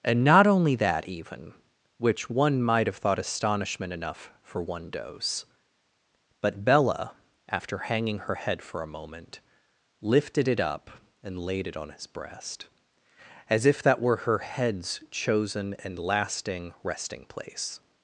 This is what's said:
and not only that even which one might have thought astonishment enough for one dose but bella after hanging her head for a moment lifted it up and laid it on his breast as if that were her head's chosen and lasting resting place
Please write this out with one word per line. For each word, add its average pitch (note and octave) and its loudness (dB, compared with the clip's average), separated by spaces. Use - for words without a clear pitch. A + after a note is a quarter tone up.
and A#2+ 2
not E3+ 10
only F3 4
that F2 2
even E2 -12
which A#2 0
one C3 2
might A2+ 4
have G2 -4
thought G2 2
astonishment G2 -2
enough E2 -8
for - -6
one E2+ -8
dose - -8
but G2+ -2
bella B2+ 4
after G2 -6
hanging A2 -2
her - -4
head - -4
for - -10
a D#2 -10
moment D#2 -14
lifted C3 2
it A#2 0
up D2+ -4
and F#2+ -8
laid F#2 -4
it E2 -8
on D#2 -8
his - -16
breast - -14
as A2 4
if C#3 6
that C3 4
were A#2+ 2
her A2 2
head's G#2+ -4
chosen G#2 -2
and F#2 -8
lasting F2+ -2
resting - -6
place - -12